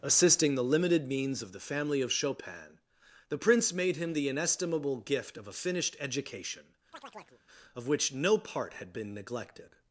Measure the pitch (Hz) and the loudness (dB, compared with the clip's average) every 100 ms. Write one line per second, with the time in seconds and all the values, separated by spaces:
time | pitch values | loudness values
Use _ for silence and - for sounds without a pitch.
0 | 135 - 175 - 151 131 123 151 175 170 | 4 6 6 6 4 2 4 4 4 2
1 | 131 135 135 123 104 95 - 143 147 143 | 2 -2 -2 -4 -8 -12 -6 -2 0 0
2 | 123 - 143 127 - 85 76 - _ _ | 0 0 0 -4 -8 -12 -16 -20 _ _
3 | - - _ 151 202 233 226 175 180 156 | -20 -20 _ 0 6 6 4 0 0 0
4 | 170 151 139 135 170 - 175 160 143 127 | -2 -2 0 0 0 0 0 -2 -2 -4
5 | 104 135 107 - 101 - 180 180 - - | -2 -2 -2 -14 -14 -6 -4 -2 -2 -4
6 | 143 131 135 101 87 78 71 _ _ 311 | -6 -4 -6 -10 -10 -12 -16 _ _ -18
7 | 262 208 - 123 _ - - 123 120 147 | -18 -18 -20 -20 _ -20 -16 -8 0 2
8 | - 135 170 220 - 151 101 - 95 98 | 2 0 2 2 2 -6 -6 -8 -10 -8
9 | 104 101 98 120 101 - - _ _ | -8 -8 -8 -8 -8 -16 -20 _ _